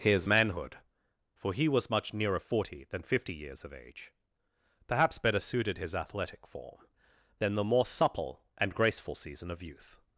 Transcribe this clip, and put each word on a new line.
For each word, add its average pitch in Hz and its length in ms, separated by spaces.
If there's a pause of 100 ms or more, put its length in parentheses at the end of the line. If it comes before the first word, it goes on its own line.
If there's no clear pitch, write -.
His 98 260
manhood, 101 520 (580)
for - 180
he 147 140
was 135 240
much 107 240
nearer 104 240
forty - 520
than 90 120
fifty - 320
years 73 300
of 71 80
age, 64 420 (720)
perhaps 147 320
better 104 220
suited 107 360
his 90 160
athletic 90 540
form, - 400 (540)
than 104 160
the 104 80
more 123 200
supple 78 600 (120)
and 98 160
graceful - 440
season 73 340
of 87 100
youth. - 380 (180)